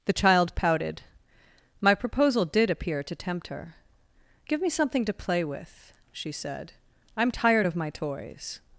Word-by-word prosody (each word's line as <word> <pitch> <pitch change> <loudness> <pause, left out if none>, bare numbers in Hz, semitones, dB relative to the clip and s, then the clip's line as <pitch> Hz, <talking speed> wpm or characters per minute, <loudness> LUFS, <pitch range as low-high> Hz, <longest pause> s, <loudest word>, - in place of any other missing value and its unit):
The 200 - +2
child 185 -4 +5
pouted: 160 - 0 0.8
my 200 0 +6
proposal 245 -1 +2
did 220 +8 +3
appear 150 -5 -3
to 170 - -8
tempt 175 -1 -6
her. 165 0 -12 0.7
"Give 305 +1 -1
me 370 - +1
something 290 -6 0
to 210 - -1
play 175 -2 -1
with," 145 -3 -11 0.2
she - - -8
said. - - -9 0.4
"I'm 235 +3 +3
tired 225 -4 +4
of 175 -1 -1
my 160 -3 -3
toys. 145 -2 -8
190 Hz, 155 wpm, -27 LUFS, 165-230 Hz, 0.8 s, my